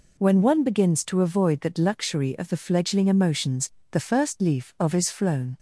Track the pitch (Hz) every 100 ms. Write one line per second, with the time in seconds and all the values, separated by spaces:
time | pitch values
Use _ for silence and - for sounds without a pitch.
0 | _ _ 196 196 220 320 262 208 185 160
1 | - 185 180 190 185 147 165 165 175 214
2 | - 156 135 - 175 165 - 175 175 196
3 | 196 190 180 147 139 127 - - _ -
4 | - 247 294 - 180 135 - _ 165 175
5 | 175 - 190 143 127 127